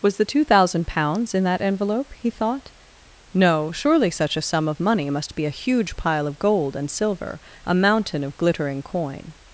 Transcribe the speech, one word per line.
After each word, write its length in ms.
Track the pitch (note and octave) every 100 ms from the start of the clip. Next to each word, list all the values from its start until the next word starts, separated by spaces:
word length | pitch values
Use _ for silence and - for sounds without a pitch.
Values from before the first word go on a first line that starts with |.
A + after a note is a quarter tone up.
Was 160 | G3+ G3
the 80 |
two 180 | G#3+ C#4+
thousand 440 | D4+ G3+ F3+ E3+ E3+
pounds 480 | - D3+ F3+ A#3
in 80 | F#3+
that 180 | F#3 F3+
envelope? 520 | G3 F#3+ G3+ A3 C#4 -
he 120 | A#3
thought. 400 | - A3 C4+ - - - - - - -
No, 360 | F#3 F3+ D#3+ D#3
surely 380 | E3 C#4+ D#4+ G3
such 260 | - D#3
a 60 | D#3
sum 260 | - D#3+ D#3
of 120 | D3+
money 320 | F3+ A3 C#3+
must 240 | C#3+ -
be 100 | -
a 60 | D3
huge 480 | - - B3+ F#3 -
pile 280 | E3+ D#3 D3
of 140 | C#3+
gold 340 | G3+ G#3 C#3
and 160 | C#3 C#3+
silver 520 | - G#3+ F#3 - - - - -
a 80 |
mountain 500 | F3+ G3 A3 G3+ D3+
of 140 | C#3 -
glittering 440 | E3+ E3 C#3+ C#3
coin. 520 | - F3+ D3 C3+ D#3+ - -